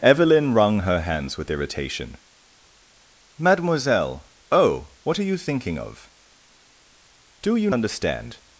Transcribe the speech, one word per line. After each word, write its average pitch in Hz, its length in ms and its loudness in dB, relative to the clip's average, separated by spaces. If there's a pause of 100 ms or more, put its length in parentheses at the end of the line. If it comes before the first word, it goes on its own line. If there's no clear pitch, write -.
Evelyn 147 520 4
wrung 104 280 4
her 90 200 0
hands 78 360 -6
with 78 140 -8
irritation." 71 640 -6 (1200)
Mademoiselle, 147 880 0 (260)
oh, 80 360 2 (160)
what 165 160 -4
are 208 40 -4
you 190 140 -2
thinking 123 400 -6
of? 53 320 -14 (1300)
Do 220 140 0
you 214 160 0
understand 80 680 -4 (240)